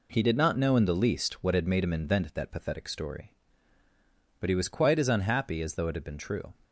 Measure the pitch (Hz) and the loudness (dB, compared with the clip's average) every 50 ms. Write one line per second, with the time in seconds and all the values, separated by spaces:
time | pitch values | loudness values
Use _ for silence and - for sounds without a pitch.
0 | _ _ - 113 104 117 117 127 156 170 - 127 135 135 131 120 107 87 85 90 | _ _ -2 0 2 2 2 4 2 2 2 2 2 4 4 4 4 4 4 2
1 | 110 123 78 - - - - - - 92 90 90 82 90 92 95 90 87 85 80 | 2 2 0 0 -4 -8 -8 -4 -2 2 2 2 2 2 0 2 2 0 0 -2
2 | 80 73 98 101 87 78 _ 78 76 - - 85 - - 73 69 - - - - | 0 0 0 0 0 -2 _ -6 -6 -6 -8 -8 -6 -6 -8 -8 -10 -12 -8 -8
3 | 80 73 69 73 - - _ _ _ _ _ _ _ _ _ _ _ _ _ _ | -8 -8 -8 -10 -14 -18 _ _ _ _ _ _ _ _ _ _ _ _ _ _
4 | _ _ _ _ _ _ _ _ - 92 92 92 92 - - - - 139 160 156 | _ _ _ _ _ _ _ _ -2 0 0 0 0 -4 -2 2 2 4 4 4
5 | 143 127 120 101 92 107 117 135 - - 82 80 80 76 - - 85 82 78 80 | 2 2 2 2 2 0 0 -2 -2 -4 -4 -4 -4 -4 -2 -2 -2 -2 -4 -4
6 | 73 76 73 73 - - 104 95 - - - _ _ _ | -8 -8 -10 -10 -8 -6 -6 -6 -6 -12 -18 _ _ _